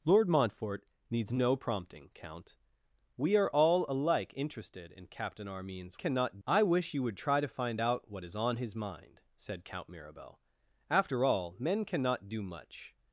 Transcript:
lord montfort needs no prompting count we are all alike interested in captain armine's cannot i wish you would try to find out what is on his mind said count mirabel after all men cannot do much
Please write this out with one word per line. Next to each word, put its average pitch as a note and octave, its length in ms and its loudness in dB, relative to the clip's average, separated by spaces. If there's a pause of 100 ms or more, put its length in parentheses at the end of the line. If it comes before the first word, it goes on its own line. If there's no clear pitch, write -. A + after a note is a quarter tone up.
lord G3 240 6
montfort A2+ 580 2 (260)
needs A#2 200 0
no B2+ 240 4
prompting F2+ 600 -6
count E2 420 -12 (600)
we F3 180 2
are G3+ 160 4
all E3 360 6
alike C#3 480 0
interested G#2+ 560 -8
in F2+ 140 -16
captain G#2 420 -8
armine's F#2 540 -8
cannot B2+ 500 -2
i F3 160 4
wish F3 320 2
you C#3 80 0
would A2+ 160 -2
try C#3+ 240 2
to C#3+ 60 -2
find A#2+ 340 -2
out A#2+ 280 0
what G2 140 -8
is F2 140 -10
on A#2 220 0
his A2 180 -4
mind G2+ 460 -8 (140)
said F2+ 280 -10
count F2+ 240 -10
mirabel D2+ 520 -16 (480)
after C#3+ 360 2
all F#2 340 2
men F#3 260 -2
cannot B2+ 440 -2
do A2 120 -4
much - 540 -12 (180)